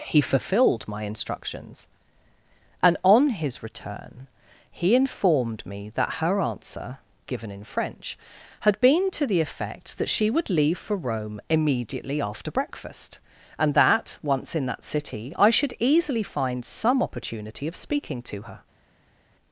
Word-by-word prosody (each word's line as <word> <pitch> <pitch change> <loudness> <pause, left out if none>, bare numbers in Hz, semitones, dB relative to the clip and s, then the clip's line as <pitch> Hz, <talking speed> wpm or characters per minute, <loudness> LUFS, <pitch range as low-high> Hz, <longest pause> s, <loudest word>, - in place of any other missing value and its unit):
He 150 - +4
fulfilled 140 - +2
my 105 0 -6
instructions, 105 +1 -5 0.9
and 175 -1 +6
on 225 +10 +7
his 160 - -4
return 110 +4 -11 0.4
he 180 +7 +2
informed 155 - +1
me 100 +3 -10
that - - -1
her 180 +5 0
answer, 115 -5 -5 0.3
given 110 -1 -6
in 100 +1 -11
French, - - -5 0.4
had 210 0 +3
been 325 +10 +5
to 295 -5 0
the 185 -7 +2
effect 160 - -6
that - - -2
she 215 -1 +4
would 325 +6 -1
leave 160 -1 +2
for 210 - -3
Rome 110 - -5
immediately 145 -2 0
after 105 -4 -5
breakfast, - - -5 0.4
and 150 -1 +2
that, 150 +9 +4
once 140 0 0
in 140 -5 -1
that 125 - -4
city, 140 -3 0
I 205 - +7
should 250 +2 +3
easily 275 -2 +3
find 130 -8 -3
some 250 - +3
opportunity 115 +2 -6
of 165 - -6
speaking 220 - -1
to 105 -4 -6
her. 115 - -15
150 Hz, 145 wpm, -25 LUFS, -, 0.9 s, on